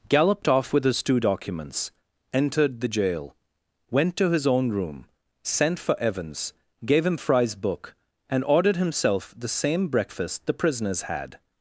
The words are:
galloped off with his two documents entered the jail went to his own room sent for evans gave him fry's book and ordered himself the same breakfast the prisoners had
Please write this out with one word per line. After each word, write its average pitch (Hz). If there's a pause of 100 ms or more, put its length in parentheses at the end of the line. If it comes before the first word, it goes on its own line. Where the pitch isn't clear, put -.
galloped 175
off 131
with 143
his 131
two 127
documents 95 (420)
entered 135
the 120
jail 92 (560)
went 160
to 190
his 156
own 127
room 82 (360)
sent 160
for -
evans 90 (320)
gave 151
him 180
fry's 123
book 95 (340)
and 131
ordered 175
himself 147
the 117
same 165
breakfast 104
the -
prisoners 113
had 71 (220)